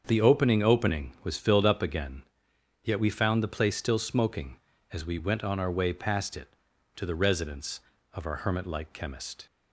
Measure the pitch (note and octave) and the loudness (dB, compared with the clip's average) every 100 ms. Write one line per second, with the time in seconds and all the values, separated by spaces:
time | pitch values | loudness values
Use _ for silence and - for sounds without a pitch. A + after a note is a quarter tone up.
0 | - A2+ A2+ C#3 B2+ G#2+ G#2+ A#2+ G2 D#2 | 2 6 6 6 4 4 6 4 4 -2
1 | C#2 - F2+ - - G#2 G#2 G2+ E2+ D#2 | -6 -8 -8 -2 4 4 4 2 -2 -4
2 | C#2 C2+ - _ _ _ _ _ - G#2+ | -6 -10 -18 _ _ _ _ _ -4 0
3 | G#2+ - A2 A2+ G#2+ - G#2+ - - A2 | 0 2 2 2 0 0 0 0 -2 -2
4 | - B2+ A2+ - C#2 A#1+ _ _ _ F2 | 0 0 0 -2 -10 -16 _ _ _ -10
5 | D#2+ E2+ F2 G#2+ G#2 G2 F#2 F2+ F2+ F2 | -6 -4 -2 -2 -2 -2 -2 0 -2 -2
6 | - G2+ - - - _ _ _ _ - | -4 -4 -4 -10 -14 _ _ _ _ -10
7 | F2 E2 G2 E2+ D#2 C#2+ - - _ _ | -6 0 2 2 -4 -8 -12 -14 _ _
8 | _ - D#2+ D2 G#2 F#2 F2+ D2+ D#2 - | _ -10 -8 -4 -2 -2 -4 -8 -8 -10
9 | D#2+ C2 - - - _ _ | -10 -8 -14 -14 -20 _ _